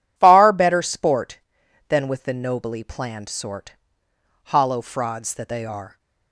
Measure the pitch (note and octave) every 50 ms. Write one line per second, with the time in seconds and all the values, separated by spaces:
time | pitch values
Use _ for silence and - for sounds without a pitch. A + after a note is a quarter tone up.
0 | _ _ _ _ - F3+ F#3 F#3+ G3+ G#3+ G3+ F3 F3+ F3 F3 F3 E3+ - - -
1 | - E3 C#3 A#2+ - - - _ _ _ _ _ _ _ _ _ _ _ D3+ D3
2 | C3+ C3+ C3+ B2+ _ - B2+ B2 B2 B2+ B2+ A#2+ A2+ A#2 A#2 A2+ A2 - - -
3 | C3 A#2+ A2 G#2+ G#2 - - - - G#2+ G2 G2+ _ - _ _ _ _ _ _
4 | _ _ _ _ _ _ _ _ _ - - D3 C3+ C3 B2+ A#2+ A2+ - - C3+
5 | A#2+ A#2 A2+ A2+ A#2+ - - - A2+ - A#2+ A#2+ A2+ A2 G#2+ G2+ G2 F#2+ _ _
6 | _ _ _ _ _ _